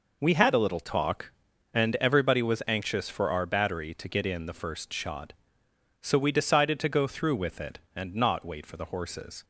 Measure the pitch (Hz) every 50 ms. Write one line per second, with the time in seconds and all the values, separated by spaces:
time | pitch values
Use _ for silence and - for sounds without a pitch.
0 | _ _ _ _ 139 165 175 143 226 269 151 120 107 95 92 82 - - - 92
1 | 76 78 90 - - - _ _ _ _ _ _ _ _ - 117 113 110 110 -
2 | 123 127 135 143 131 135 127 123 117 113 113 - - - 110 107 - - - 101
3 | - - - - 101 76 80 90 90 85 101 101 104 101 92 82 78 78 80 -
4 | - 95 - 101 98 98 90 85 82 82 80 - - 82 78 - - _ - -
5 | - 85 78 69 73 - - _ _ _ _ _ _ _ _ _ _ _ _ _
6 | - - - 139 135 147 139 151 139 - 165 147 147 147 156 - - 151 131 147
7 | 139 135 - - - 160 143 101 90 82 - - 78 67 - - _ _ _ 90
8 | 95 90 92 110 123 110 92 - - 85 80 76 71 - - 87 85 - - 90
9 | 87 - - - - - - - -